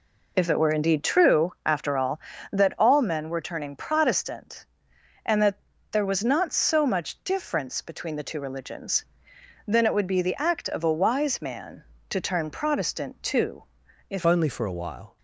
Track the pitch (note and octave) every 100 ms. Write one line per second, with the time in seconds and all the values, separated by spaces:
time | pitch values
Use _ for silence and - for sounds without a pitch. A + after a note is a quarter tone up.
0 | _ _ _ - F3 D3+ D#3 D#3 D#3+ D#3
1 | - F4+ E4 D#3+ F3 - C#3 D3+ D3 C#3
2 | C3 D3+ - - - G3 G3 - A3 D4
3 | A3 D#3 D#3 E3 - E3 D3 C#3 - D#4
4 | D4 G3 - A#2+ - - - _ _ _
5 | _ _ - G#3+ G#3 G3 _ _ _ G#3+
6 | G3+ G3 A3+ D4 F4 - - D#4 C#4+ F#3
7 | - - - F#4+ - D#3+ C3 - - D#3
8 | E3 D3+ C#3+ D#3 C#3 C3+ - - E3+ -
9 | - _ - - - - - A3+ A3+ G3
10 | F#3+ F#3 F3+ - D#4+ E4+ - E3 E3 D#3
11 | G3 C4 D4 - C#3+ A#2 G2 D#3+ - -
12 | _ F#3+ - F3+ D#3 - D4+ C#4 E3+ -
13 | C#3 - - C4 C#3 C#2 - _ _ _
14 | _ G3 E3 F3 D#3 - G#2+ F2 E2+ C2+
15 | G2+ _